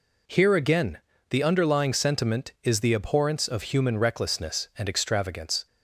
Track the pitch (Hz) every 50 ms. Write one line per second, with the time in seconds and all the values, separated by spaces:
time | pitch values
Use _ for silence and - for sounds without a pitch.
0 | _ _ _ _ _ _ - 180 185 202 202 175 135 147 160 175 151 95 78 -
1 | _ _ _ _ _ _ - 131 139 156 185 185 175 151 147 143 143 139 117 -
2 | - 143 147 - 123 113 110 123 - - _ _ - 123 113 104 - 120 113 107
3 | - - - 147 147 147 156 143 - - - 104 - - - 135 131 123 113 104
4 | 113 117 - - 107 - - - 85 78 - - - - _ - 104 98 92 -
5 | - - 113 101 98 95 87 87 80 - - - - _ _ _